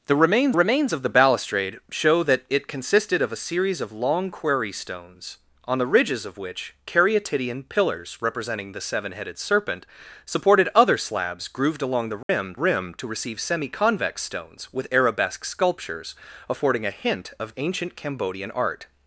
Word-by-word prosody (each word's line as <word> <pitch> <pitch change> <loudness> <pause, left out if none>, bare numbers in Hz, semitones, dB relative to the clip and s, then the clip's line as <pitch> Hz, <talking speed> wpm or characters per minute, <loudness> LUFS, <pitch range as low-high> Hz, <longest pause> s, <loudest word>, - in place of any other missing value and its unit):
The 140 - +4
remains 215 - +5
remains 250 +10 +3
of 155 - -2
the 125 - -1
balustrade 120 -7 +4
show 160 +2 +3
that 130 -5 +3
it 140 - 0
consisted 180 +8 +2
of - - 0
a - - -3
series 185 0 0
of 110 - -6
long 155 - -1
quarry 135 - -1
stones, 90 0 -9 0.3
on 130 +1 -2
the 125 - +1
ridges 130 -2 +3
of - - -12
which 95 -2 -9
caryatidian 170 - +1
pillars, 190 - -1
representing 115 -4 -4
the - - -9
seven - - -3
headed - - -10
serpent, 205 0 0 0.4
supported 195 -2 +5
other 235 +2 +8
slabs 90 +1 -3
grooved 145 +3 -2
along 125 -4 -1
the 105 - -6
rim 95 -2 -2
rim 90 0 0
to 125 - -9
receive 110 0 -5
semi 160 -6 -1
convex 215 0 0
stones - - -8
with - - -6
arabesque - - +2
sculptures, 175 - -2 0.3
affording 125 -7 0
a 100 - -5
hint 90 - -3
of 110 0 -8
ancient 175 +5 -4
Cambodian 95 -10 -6
art. - - -3
130 Hz, 165 wpm, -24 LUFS, 110-175 Hz, 0.4 s, other